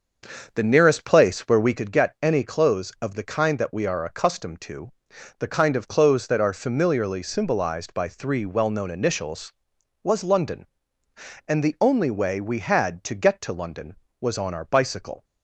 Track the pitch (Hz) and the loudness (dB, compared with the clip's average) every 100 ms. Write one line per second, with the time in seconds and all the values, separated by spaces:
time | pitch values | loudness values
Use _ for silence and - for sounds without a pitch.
0 | _ _ - - - - 107 139 165 - | _ _ -20 -18 -8 -4 4 6 6 4
1 | - 165 104 - - 113 117 113 107 147 | 6 8 8 2 2 4 4 0 0 2
2 | 127 _ 156 156 113 - 156 95 92 - | 0 _ 0 0 -2 0 2 2 -4 -10
3 | 113 101 101 - 156 139 - 110 101 90 | -8 -8 -8 -2 0 0 -4 -2 -4 -4
4 | 82 - 180 175 87 82 - 71 104 _ | -6 -2 -2 -2 -12 -12 -12 -12 -14 _
5 | _ - - _ 120 - 156 127 - - | _ -20 -20 _ -6 0 0 0 -2 4
6 | 151 131 - 113 104 92 127 123 175 135 | 4 4 0 0 0 -2 -4 0 0 0
7 | 104 95 90 - 202 110 85 82 - - | -2 -4 -6 -4 -2 -2 -2 -4 -8 -6
8 | 87 - 131 135 101 101 110 107 95 85 | -6 -6 -4 -4 -2 0 0 0 -4 -2
9 | 147 - 76 82 - _ _ _ _ _ | -2 -2 -8 -10 -14 _ _ _ _ _
10 | 175 208 180 190 143 - - _ _ _ | -4 -2 2 0 0 -8 -12 _ _ _
11 | _ - - - - 151 151 - 247 262 | _ -20 -20 -20 -2 0 0 2 2 4
12 | 151 101 95 98 104 117 95 190 95 85 | 0 0 -2 -2 -4 -6 0 0 0 -4
13 | - 101 190 - - 87 85 80 76 - | -10 2 2 2 -8 -8 -8 -10 -14 -18
14 | _ _ 123 107 95 85 85 135 131 101 | _ _ -4 -4 -6 -6 2 2 2 -6
15 | - - _ _ | -12 -14 _ _